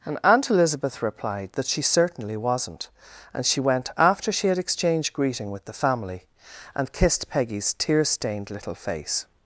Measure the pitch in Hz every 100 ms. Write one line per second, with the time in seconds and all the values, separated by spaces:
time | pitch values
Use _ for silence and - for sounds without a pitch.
0 | - 151 180 240 277 196 170 147 139 -
1 | 110 - 113 101 98 - 127 - - -
2 | 175 - 107 107 120 127 92 80 - _
3 | - - - - 123 - 135 127 - -
4 | 165 196 - 196 196 185 180 - 175 160
5 | 147 - 139 120 101 101 - - 139 123
6 | 98 92 _ _ - - - - 131 -
7 | 180 - - 147 117 104 - - - 156
8 | 151 - 117 104 98 101 - 87 - 82
9 | 73 - - _